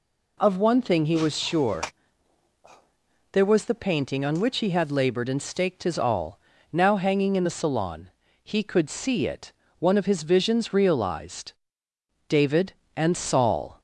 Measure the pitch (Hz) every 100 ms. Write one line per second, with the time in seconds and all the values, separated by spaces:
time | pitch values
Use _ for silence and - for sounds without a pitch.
0 | _ _ _ _ 208 185 220 247 - 170
1 | 156 165 156 - - 165 123 85 82 _
2 | _ _ _ _ _ _ _ - _ _
3 | _ _ _ 190 196 214 - 233 196 156
4 | 135 135 143 160 240 - 220 175 156 139
5 | 131 120 120 135 - - 185 _ 185 165
6 | 120 101 80 - _ _ _ 156 202 208
7 | 190 196 196 190 175 - 160 127 92 80
8 | 95 _ _ _ - 214 - 190 156 -
9 | - 233 98 67 - _ _ _ 165 202
10 | 196 196 151 185 196 233 - 196 196 143
11 | 95 76 90 - - _ _ _ _ _
12 | _ _ _ 151 143 156 190 _ _ -
13 | 160 175 - 139 117 82 - -